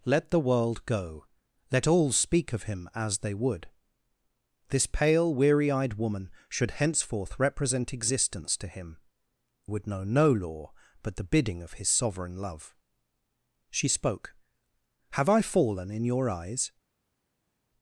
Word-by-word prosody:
Let 150 +5 +1
the 175 - +5
world 120 -5 +1
go; 85 - -5 0.4
let 130 0 +2
all 160 -3 +5
speak 120 +10 +3
of 110 - -4
him 90 -5 -8
as 110 -2 -1
they 105 -2 -5
would; 115 -4 -3 1.0
this 135 -2 +3
pale, 160 +3 +3
weary 145 +1 +4
eyed 135 -4 0
woman 105 -4 -5 0.2
should - - -3
henceforth 125 - -1
represent 130 -1 0
existence 125 +1 +1
to - - -10
him. 85 -4 -15 0.7
Would 105 0 -7
know 100 -2 -6
no 140 +9 +5
law 80 - -5 0.3
but - - -8
the - - -8
bidding 120 - +1
of 85 - -16
his - - -1
sovereign 90 -5 +1
love. 95 -6 -10 1.0
She - - 0
spoke. - - -1 0.8
'Have 140 - 0
I 215 +2 +6
fallen 105 - 0
in 115 +2 -4
your 125 0 0
eyes?' 100 +7 -3
115 Hz, 140 wpm, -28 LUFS, 95-140 Hz, 1.0 s, I